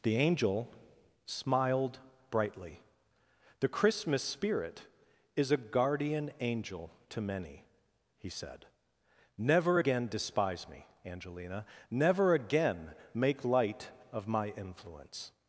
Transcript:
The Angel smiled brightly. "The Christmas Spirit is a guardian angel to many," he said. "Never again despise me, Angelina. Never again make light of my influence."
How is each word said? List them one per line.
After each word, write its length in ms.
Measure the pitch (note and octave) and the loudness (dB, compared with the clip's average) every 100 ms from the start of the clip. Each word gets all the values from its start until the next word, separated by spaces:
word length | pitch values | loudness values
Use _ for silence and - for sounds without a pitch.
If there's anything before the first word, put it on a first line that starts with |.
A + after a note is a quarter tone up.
The 120 | A#2 A2+ | 2 4
Angel 540 | D3+ F3 A2 G2+ A#2 - - - _ _ | 4 4 2 0 -4 -14 -20 -20 _ _
smiled 720 | - - C3+ C3 C3 C3 C3 A#2 - _ _ | -12 -8 0 2 2 0 0 -6 -20 _ _
brightly. 520 | A2+ G#2+ - F2 D#2 _ _ _ _ _ _ _ _ | -2 0 -4 -14 -16 _ _ _ _ _ _ _ _
"The 80 | C3+ | -2
Christmas 560 | - G#3 G#3+ - C3+ | 4 4 4 0 -2
Spirit 640 | - - G3+ D#3 E2 - - _ _ _ _ | -2 -4 -2 -2 -4 -10 -20 _ _ _ _
is 160 | - C3+ | -2 2
a 60 | C#3 | 0
guardian 720 | A2 B2+ C3 D3 D3 D3+ D3 - | 2 2 2 0 -2 -2 -4 -4
angel 520 | A#2+ A#2 G#2 F2+ E2 - _ | -2 -2 -4 -10 -12 -18 _
to 120 | - | -6
many," 440 | G2+ G2 E2+ D2+ - _ _ _ _ _ | -4 -4 -6 -14 -20 _ _ _ _ _
he 120 | F#2 | -12
said. 360 | - D2 B1+ - _ _ _ _ _ _ - | -10 -12 -14 -20 _ _ _ _ _ _ -2
"Never 440 | A#2 E3 E3+ | 4 4 6
again 320 | F3+ C#3 B2+ A#2+ | 4 4 2 0
despise 600 | G#2 - - G2 F2 - | -4 -2 0 0 -2 -10
me, 180 | D2 - _ | -18 -20 _
Angelina. 600 | F#2 F2+ F#2 F2 F2+ G2 G#2 - - | -12 -10 -10 -10 -8 -8 -10 -20 -6
Never 440 | A#2+ D#3+ F#3 F#3+ | 2 2 4 4
again 600 | D#3+ A2 D3+ D#3 F2 D#2+ - - | 4 4 2 2 -2 -10 -16 -8
make 320 | A2+ C3 C#3 | 0 2 2
light 460 | B2 B2+ G#2+ G#2 - - - | 2 2 2 -4 -14 -16 -10
of 160 | A2+ G#2 | -8 -2
my 220 | A2 G#2 | -2 -2
influence." 800 | G#2 F#2+ F2+ F2+ D2+ C2+ - - _ | -8 -12 -12 -16 -16 -16 -14 -14 _